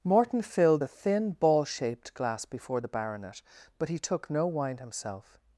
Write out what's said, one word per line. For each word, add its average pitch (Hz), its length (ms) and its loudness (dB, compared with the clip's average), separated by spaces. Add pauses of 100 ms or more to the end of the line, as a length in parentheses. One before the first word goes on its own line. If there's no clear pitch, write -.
Morton 226 380 4
filled 160 400 4
the 143 100 -2
thin, 208 440 -2
ball 156 340 4
shaped - 480 -6
glass 117 320 -4
before 123 380 -6
the 117 80 -8
baronet, 107 540 -6 (360)
but 156 120 -4
he 165 100 -4
took - 280 -4
no 151 160 0
wine 143 340 -4
himself. 110 600 -12 (200)